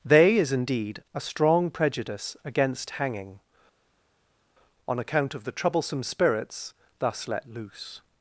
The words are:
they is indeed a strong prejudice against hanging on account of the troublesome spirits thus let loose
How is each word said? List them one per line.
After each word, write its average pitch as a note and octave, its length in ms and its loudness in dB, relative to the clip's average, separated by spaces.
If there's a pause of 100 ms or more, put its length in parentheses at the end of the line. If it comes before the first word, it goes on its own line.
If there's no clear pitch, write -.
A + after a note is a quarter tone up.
they E3+ 340 8
is D3+ 140 2
indeed B2 520 -2 (100)
a - 60 -6
strong E3 500 2
prejudice B2+ 720 -4
against C3+ 500 0
hanging G2+ 480 -6 (1500)
on B2 140 -2
account C#3+ 340 -2
of A2+ 80 -10
the B2 80 -6
troublesome D#3 540 -2
spirits - 720 -2 (260)
thus A#2 260 -4
let A#2 220 -6
loose - 520 -14 (200)